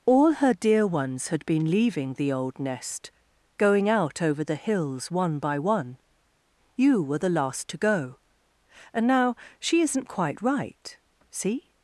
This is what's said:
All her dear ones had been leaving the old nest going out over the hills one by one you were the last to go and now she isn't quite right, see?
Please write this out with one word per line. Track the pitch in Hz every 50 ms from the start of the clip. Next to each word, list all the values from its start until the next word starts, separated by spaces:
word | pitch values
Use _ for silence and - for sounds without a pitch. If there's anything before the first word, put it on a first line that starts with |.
| _
All | - 254 262 294 330 302
her | - 285 262 240
dear | - - 220 214 220 214
ones | 196 170 151 135 131 131 131 -
had | - 170 151 -
been | - 165 156 160 156
leaving | 170 208 233 240 180 151 135 131 127
the | - 147 139
old | 135 131 131 131 - -
nest | 139 135 127 127 - - - - - - _ _ _ _ _ _ _ _ _
going | - 214 202 202 202 196
out | 208 226 214 175 143 - -
over | 175 156 147 147 156
the | - 156
hills | - - 220 214 190 160 139 131 127 -
one | - 170 180 185 170 151 143
by | 156 147 143 147
one | 143 196 220 202 131 123 131 _ _ _ _ _ _ _ _ _ _ _ _ _ _ _ _
you | - 254 285 269 208 151
were | 131 147
the | 151 170 185
last | 175 160 139 131 120 - -
to | - -
go | 160 - 214 214 180 135 127 131 _ _ _ _ _ _ _ _ _ _ _ _ - - - -
and | 226 226
now | 247 262 262 247 247 240 - - - - _
she | - - 330 339
isn't | 330 285 - 262 -
quite | - - - 175 147 135 -
right, | 190 247 285 254 135 95 - _ _ - - _ _ _ _ _ _ _
see? | - - - 190 226 302 _ _ _ _